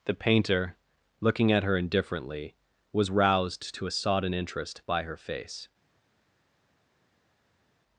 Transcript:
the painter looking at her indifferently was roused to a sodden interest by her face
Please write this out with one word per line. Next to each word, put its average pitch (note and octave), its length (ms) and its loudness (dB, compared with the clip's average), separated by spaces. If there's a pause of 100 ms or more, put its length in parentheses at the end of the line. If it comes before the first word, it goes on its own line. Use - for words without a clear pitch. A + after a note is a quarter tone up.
the - 80 0
painter G2 600 2 (440)
looking A2 320 4
at G#2 120 4
her G2 140 0
indifferently E2+ 760 -4 (360)
was G2+ 200 0
roused F#2+ 640 2
to F#2+ 140 -8
a F2 40 -6
sodden F#2+ 420 -2
interest F2 520 -6
by E2+ 180 -2
her D#2+ 140 -10
face - 520 -12 (2250)